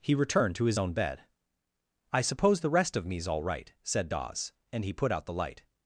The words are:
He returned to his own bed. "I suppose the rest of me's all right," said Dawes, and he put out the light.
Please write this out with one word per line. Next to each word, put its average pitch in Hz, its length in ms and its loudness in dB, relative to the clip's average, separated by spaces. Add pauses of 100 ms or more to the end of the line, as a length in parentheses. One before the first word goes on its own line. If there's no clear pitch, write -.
He 147 140 2
returned 139 400 2
to 120 100 0
his 110 140 4
own 92 160 0
bed. 78 320 -2 (880)
"I 131 80 2
suppose 196 400 2
the 156 100 0
rest 175 260 2
of 87 80 -2
me's 87 240 -4
all 78 140 0
right," 80 300 -4 (100)
said 92 260 -2
Dawes, 67 460 -6 (180)
and 113 140 -4
he 98 80 -4
put 127 180 0
out 80 160 -2
the 90 60 -6
light. 82 320 -6 (200)